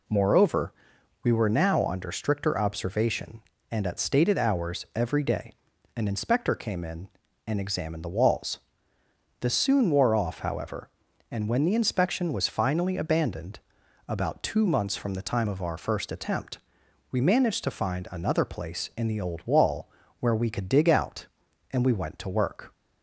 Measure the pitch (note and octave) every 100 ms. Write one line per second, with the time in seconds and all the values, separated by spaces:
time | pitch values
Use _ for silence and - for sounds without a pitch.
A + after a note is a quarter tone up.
0 | _ G#2 G2 D3 G3+ D#2+ D2 _ _ _
1 | _ _ A#2+ A2+ G#2+ A#2 F#3+ D#3 G2 F#2
2 | E2+ - - C#3+ D#3+ F#2+ G#2 - F#2 G#2+
3 | A2+ - - A2 _ _ _ A2 F#2+ -
4 | - C#3 F3 E3 A#2 F2+ E2+ F2 - A2
5 | A#2+ D3 C3+ G2 - _ _ _ _ -
6 | G#2 G2 - A#3+ - B2 - F2+ E2 E2
7 | F#2+ _ _ _ - G#2 G2 F2+ D#2+ E2
8 | E2+ G2 B2 D2+ - - _ _ _ _
9 | _ _ _ _ B2 - - C#4 G#3 C#3+
10 | B2 A2 E2+ - F2 E2+ E2+ D2+ - _
11 | _ _ _ A#2 G#2 B2 D#3+ A3+ G#3+ -
12 | F3+ - F3 A2 - - A#2 D#3+ F3+ F#3
13 | D#3 D#3+ C#3+ F2+ E2 - _ _ _ _
14 | - G#2 F2 - - G#3+ G#3 C3+ G2+ -
15 | G2+ F#2+ - B2 G#2+ F#2+ F2 E2 - G#2+
16 | - - - F3 - - _ _ _ _
17 | _ B2+ C#3+ B3 B3 - - - G2 F2+
18 | F2+ E2+ F#2+ D#3+ C#3 - E2+ E2 - -
19 | A2 G#2+ F2+ E2 - D3 F#2 D2 - _
20 | _ _ A#2+ A2 A#2 G#2+ F#2+ C3+ E3 B2+
21 | D2 - - _ _ _ _ B2+ B2 G#2+
22 | D#2 - F#2+ G2 F#2+ - - _ _ _